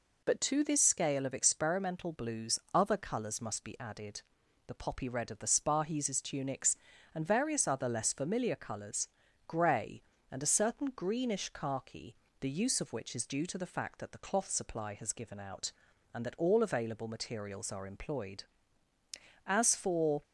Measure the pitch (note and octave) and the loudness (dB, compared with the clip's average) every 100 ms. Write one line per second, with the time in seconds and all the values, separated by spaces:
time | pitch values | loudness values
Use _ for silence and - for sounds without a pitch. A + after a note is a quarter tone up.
0 | _ _ - - - C#4 D4+ D4 - - | _ _ 0 0 2 2 2 4 4 4
1 | D#3+ C#3 C3+ B2+ - - D#3 F#3 F#3+ F3+ | 2 2 0 2 2 4 0 2 -2 -4
2 | F3 D#3+ A#2 A2+ A2+ - _ E3 G3+ G3+ | -6 -4 -6 -4 -2 -4 _ 4 6 2
3 | - A#2+ G#2+ - A2+ - A2 - A#2+ G#2 | 0 -4 -2 -4 -4 -4 -6 -10 -10 -8
4 | G#2+ - _ _ _ _ - B2 - - | -10 -12 _ _ _ _ -14 -6 -6 -2
5 | B2+ A#2+ A2+ G#2+ A2 - - D3+ D3+ D3+ | -2 -2 -4 -4 2 2 4 2 2 -2
6 | C#3+ C3 - C#3 C3+ C3 - - - - | -2 -2 -4 -4 -4 0 0 0 -8 -20
7 | - D#3+ D#3+ A3 D#4 D4 - C3+ B2+ A#2 | -10 -6 2 2 2 0 2 2 0 0
8 | - - C#3 A3+ A#3+ C#3 - G#2 G#2 - | -2 0 0 2 0 -2 -6 -8 -6 -6
9 | - _ _ _ - E3 E3+ B2+ G#2 - | -6 _ _ _ -4 4 6 6 0 -10
10 | _ _ _ C3 D3 - A3 - C#4+ - | _ _ _ -4 2 4 4 2 -6 -2
11 | F3+ A#3 B3+ G3 - - D3 C3 - - | -2 0 0 -2 -4 -4 -2 -2 -4 -14
12 | F2+ - _ _ C3+ D3 B3 - D3+ A2+ | -14 -18 _ _ -4 0 0 0 0 -6
13 | - B2 - C#3 F3 F#3 F3+ - A2+ - | -6 -8 -2 -2 -2 -4 -4 -4 -6 -6
14 | - - - G3 - - - A#2 G#2 G#2 | -12 -12 0 0 0 -4 -4 -6 -6 -6
15 | A2 - A2+ G2+ G2 F#2 - _ _ _ | -6 -6 -8 -8 -8 -6 -8 _ _ _
16 | _ A#2+ A2+ - E3+ A3 G#3+ B2+ A2+ A2 | _ -6 -6 0 4 4 4 0 -2 -4
17 | A2+ A2+ - A2+ G2+ G2 - G2+ G2 G2 | -8 -6 -6 -6 -6 -6 -6 -6 -8 -10
18 | - C#3+ G2 G2 - _ _ _ _ _ | -4 -4 -4 -10 -16 _ _ _ _ _
19 | _ - - - - G3+ A#3 - G3 E3+ | _ -16 -16 -16 2 4 6 4 2 4
20 | D#3 D3 _ | 4 4 _